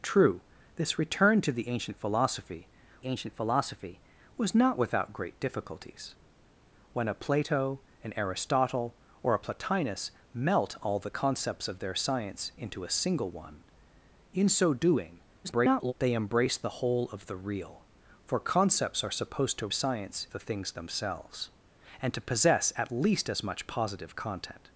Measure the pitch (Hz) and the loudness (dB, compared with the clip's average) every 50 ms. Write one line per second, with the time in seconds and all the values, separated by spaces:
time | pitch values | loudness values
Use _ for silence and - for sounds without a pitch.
0 | - - - 202 180 117 87 90 - - - - - - - - 165 - - - | -6 4 6 8 8 8 6 2 -8 -20 -20 -20 -20 -16 -4 -4 -4 -2 0 -2
1 | 156 - - - 196 202 226 208 - 156 127 120 110 123 123 117 - - 104 - | -2 -2 2 6 6 8 8 6 4 2 0 0 -2 -2 -2 -2 -2 -4 -6 -4
2 | - 107 104 113 131 123 - - - - 87 82 - - - - - - - - | -2 0 2 4 2 2 0 -4 -8 -10 -12 -12 -12 -18 -20 -20 -20 -20 -20 -10
3 | - 131 131 120 - 120 - - 113 110 120 135 131 - 123 - - 87 90 - | -6 -4 -4 -4 -4 -8 -6 -4 -2 2 2 2 0 -2 -8 -10 -12 -12 -12 -14
4 | - - - - - - - - 233 185 - 220 254 262 233 131 117 - - 101 | -20 -20 -20 -20 -20 -16 -4 -4 -2 2 4 6 4 6 4 2 0 2 2 -2
5 | - - - - 95 87 - _ - 131 - 110 - - 82 82 - - - - | -2 -2 -6 -8 -8 -8 -6 _ -6 -4 -4 -4 -8 -8 -14 -14 -14 -18 -16 -16
6 | - - - _ - - _ _ - _ _ _ _ _ _ - - _ - 123 | -16 -18 -18 _ -20 -20 _ _ -20 _ _ _ _ _ _ -20 -20 _ -4 -2
7 | 117 110 101 - - - 143 147 143 - 156 135 135 135 135 135 - _ - _ | -2 -2 -2 -4 -2 0 0 0 2 0 0 0 0 -2 -4 -6 -12 _ -20 _
8 | - 113 104 110 104 95 92 - - - 143 131 131 123 - 127 120 117 - _ | -12 -8 -4 -2 -2 -2 -2 -6 -2 0 2 2 2 2 0 -4 -4 -4 -8 _
9 | - - - - - 131 113 101 - - 107 - - - 190 190 156 113 98 - | -20 -20 -20 -4 2 2 2 2 0 -4 -8 -6 -4 -2 0 0 0 -2 -4 -6
10 | - - - - - _ - 117 127 165 202 160 101 - - - - 107 101 101 | -8 -12 -12 -16 -20 _ -6 -2 0 2 4 2 2 0 -4 -6 -2 -2 -2 -2
11 | - 104 - - - 139 131 - - 120 101 - - - 95 98 107 92 90 - | -2 -4 -4 0 0 0 0 0 -2 -4 -4 -4 -6 -8 -6 -6 -6 -4 -4 -2
12 | - - 135 123 107 98 95 - - - - - 120 104 - - 90 - - - | -2 -2 -2 -2 -4 -6 -8 -8 -10 -10 -8 -10 -10 -8 -8 -8 -6 -4 -4 -2
13 | - 185 185 147 110 90 - 82 85 73 76 76 - - - - - - - - | 0 0 0 0 -2 -4 -6 -10 -14 -14 -16 -20 -20 -20 -20 -20 -20 -20 -20 -20
14 | _ - - - - - - 180 202 190 - - 190 170 139 117 160 175 165 113 | _ -20 -20 -20 -20 -6 0 2 2 4 4 4 4 4 4 4 4 4 4 4
15 | 85 80 87 85 - - _ - - - - 120 123 127 269 262 - 127 127 _ | 0 -4 -14 -20 -20 -20 _ -14 -14 -2 2 4 4 4 4 2 0 -4 -2 _
16 | 135 127 120 113 107 101 117 117 123 131 - - - 110 - - 127 123 123 123 | 0 2 2 0 0 2 2 2 2 2 0 -2 -4 -8 -4 -2 0 0 2 0
17 | 120 - - 98 - - 101 92 95 101 104 95 85 80 - - - _ - - | 0 -2 -6 -12 -10 -10 -10 -8 -6 -4 -4 -4 -6 -8 -14 -20 -20 _ -20 -20
18 | _ - - - _ - 135 113 - - - 175 196 196 - - 127 92 - - | _ -20 -20 -20 _ -2 -2 -2 0 2 4 4 6 4 4 2 0 -2 -2 -4
19 | - 101 - - - - - - 139 120 - - 113 101 - - - 135 127 107 | -4 -4 -4 -4 -6 -4 0 -2 0 0 0 -4 -4 -4 -2 -2 0 0 -2 -2
20 | 98 - - - - - - 120 - - 113 101 92 - - 87 85 85 - - | -4 -8 -8 -10 -10 -8 -10 -10 -6 -4 -4 -4 -4 -6 -8 -8 -10 -8 -6 -4
21 | 110 101 87 - - - - - - - - - _ _ _ _ - - - - | -4 -4 -4 -6 -10 -14 -12 -12 -12 -12 -14 -20 _ _ _ _ -20 -20 -12 -4
22 | - 127 - - - - 127 113 - 170 143 104 - - - - 117 - 120 117 | -4 -4 -4 -4 -4 -2 0 4 6 6 6 6 2 -2 -2 -2 -4 -4 -2 0
23 | 156 220 196 - - - 101 - - 101 87 - - - - 123 113 101 101 87 | 2 2 2 2 0 -2 -4 -4 -4 -6 -6 -6 -10 -6 -2 -2 -2 -2 -2 -8
24 | 92 80 - - - 110 98 90 - - - - _ - _ | -10 -12 -10 -8 -6 -6 -6 -6 -8 -12 -14 -18 _ -20 _